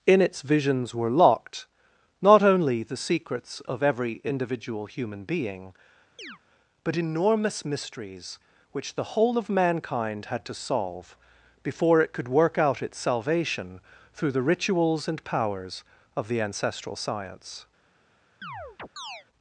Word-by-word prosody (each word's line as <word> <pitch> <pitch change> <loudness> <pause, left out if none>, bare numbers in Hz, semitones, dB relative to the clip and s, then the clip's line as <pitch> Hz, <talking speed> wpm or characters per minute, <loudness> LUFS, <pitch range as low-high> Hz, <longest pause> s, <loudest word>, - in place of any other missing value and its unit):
In 190 0 +9
its 175 -3 +2
visions 135 -5 +1
were 115 0 -1
locked, - - +4 0.6
not 210 +1 +11
only 175 - +4
the 130 +4 -8
secrets 160 -7 -4
of 135 +1 -6
every 125 -5 0
individual 125 -5 -5
human 100 -3 -9
being, 95 - -5 1.1
but 165 0 -2
enormous 190 +5 0
mysteries 110 -10 -8 0.3
which - - -7
the - - -6
whole 235 +2 +3
of 220 -3 -3
Mankind 145 - 0
had - - -6
to - - -9
solve 90 -1 -5 0.5
before 165 -1 +4
it 160 - +2
could - - -7
work 160 +5 +3
out 140 -6 +2
its - - -8
salvation 125 - -2 0.3
through 150 -4 -2
the 130 0 0
rituals 165 0 +1
and 160 -3 -5
powers 95 -4 -4 0.3
of - - -4
the 120 -1 -1
ancestral 105 -2 -4
science. - - -8
135 Hz, 125 wpm, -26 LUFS, 115-165 Hz, 1.1 s, not